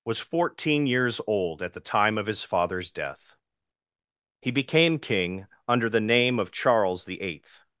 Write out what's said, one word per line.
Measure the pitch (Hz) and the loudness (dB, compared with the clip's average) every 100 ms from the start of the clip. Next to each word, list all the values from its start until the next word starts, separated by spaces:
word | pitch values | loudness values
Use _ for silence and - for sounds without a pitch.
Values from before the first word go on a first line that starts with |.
was | - 113 | -4 -6
fourteen | - 165 170 - 156 151 143 | -2 0 0 0 0 2 2
years | 127 123 110 - | 2 0 -2 -2
old | 104 87 80 | 0 0 -4
at | 90 | -8
the | - | -8
time | - 110 104 107 | -2 2 2 2
of | |
his | 104 104 | -4 -6
father's | - 92 87 92 87 | -2 0 0 -2 -8
death. | - 71 69 - _ _ _ _ _ _ _ _ _ _ _ | -8 -10 -10 -20 _ _ _ _ _ _ _ _ _ _ _
He | 123 | -4
became | 127 135 156 165 156 | -4 0 4 4 2
king | - 101 90 95 98 _ - | -2 -2 0 -6 -12 _ 0
under | 120 117 | 0 2
the | 110 | 0
name | 107 120 123 120 | 4 4 4 0
of | 95 | -4
Charles | - 135 117 95 90 | 0 2 4 2 -2
the | - 92 | -8 -8
Eighth. | 95 78 - - _ _ | -8 -10 -16 -20 _ _